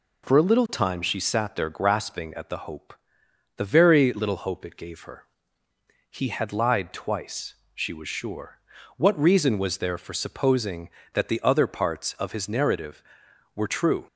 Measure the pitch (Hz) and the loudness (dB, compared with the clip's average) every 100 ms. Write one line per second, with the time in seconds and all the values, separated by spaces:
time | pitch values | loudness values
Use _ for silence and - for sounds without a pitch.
0 | _ _ - 139 180 226 240 - 95 90 | _ _ 4 4 6 4 2 0 0 0
1 | 85 95 - 113 107 - 80 78 98 107 | -4 -4 -2 -2 -2 -4 -6 0 2 2
2 | - - 80 80 - 87 - 76 _ - | -2 -10 -10 -12 -10 -10 -10 -14 _ -20
3 | _ _ _ _ _ - 101 143 175 156 | _ _ _ _ _ -8 2 6 8 8
4 | 131 107 104 95 98 87 85 - 85 82 | 4 2 -2 -2 -4 -6 -10 -12 -14 -12
5 | - - _ _ _ _ _ _ _ _ | -16 -18 _ _ _ _ _ _ _ _
6 | _ - 127 - 107 104 120 113 87 - | _ -6 -6 -4 -4 0 2 0 -2 -10
7 | - 101 - - - _ _ - - 80 | -4 -4 -6 -12 -14 _ _ -10 -8 -8
8 | 78 - 113 80 73 _ _ - - - | -10 -8 -8 -10 -12 _ _ -20 -20 2
9 | 170 170 156 190 143 104 95 - 90 87 | 2 4 4 6 4 2 -2 -2 -4 -4
10 | - 90 107 - 135 131 107 85 85 - | -8 -8 -8 0 2 2 -2 -8 -12 -20
11 | - 107 - 110 120 135 127 - 90 80 | -6 -4 -2 0 2 2 0 0 -2 -2
12 | - - 98 107 98 110 143 90 78 - | -10 -8 -6 -6 -4 -2 0 -2 -6 -14
13 | _ - _ _ _ - 107 - 170 95 | _ -20 _ _ _ -6 -4 0 0 0
14 | - | -4